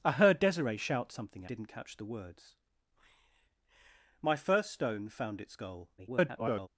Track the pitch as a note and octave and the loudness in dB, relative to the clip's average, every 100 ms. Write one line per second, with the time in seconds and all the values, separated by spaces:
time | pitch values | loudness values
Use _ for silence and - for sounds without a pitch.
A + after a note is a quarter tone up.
0 | E3 C#3+ G3+ F3+ G3 E3+ C3 G#2+ - C3 | 0 6 6 8 4 2 -2 -2 -2 -2
1 | - - G#2 F#2 F#2 A2+ G#2+ - - - | -2 -10 -12 -12 -12 -10 -10 -12 -14 -12
2 | G#2+ A2+ F2+ E2+ - _ _ _ _ _ | -10 -10 -10 -16 -20 _ _ _ _ _
3 | _ _ _ _ _ _ _ _ - _ | _ _ _ _ _ _ _ _ -20 _
4 | _ _ D3+ D3+ - G3 - - C3 G#2+ | _ _ 0 0 4 2 2 -4 -2 -2
5 | G#2 - A2+ G2+ - - G2 F2+ F2 _ | -8 -6 -6 -6 -12 -12 -12 -12 -16 _
6 | F#2+ C3 D#3 B2 A#2 G#2+ F#2 | -4 0 0 0 -2 -2 -4